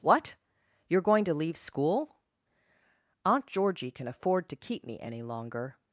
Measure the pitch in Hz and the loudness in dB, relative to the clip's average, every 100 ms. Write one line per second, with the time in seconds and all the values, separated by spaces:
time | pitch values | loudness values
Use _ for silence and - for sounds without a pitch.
0 | 147 262 - - _ _ _ _ _ 185 | 4 2 2 -16 _ _ _ _ _ 2
1 | 180 214 190 151 160 160 - - 147 220 | 4 4 4 0 -2 -4 -6 0 2 0
2 | 302 _ _ _ _ _ _ _ _ _ | -2 _ _ _ _ _ _ _ _ _
3 | _ _ 185 262 - 190 196 180 127 - | _ _ 2 2 0 0 0 0 -8 -8
4 | 127 - 185 185 - 143 - 233 - 113 | -10 -4 0 0 -2 -12 -8 -8 -8 -12
5 | 113 117 117 117 117 117 127 - _ | -10 -10 -8 -8 -8 -8 -8 -12 _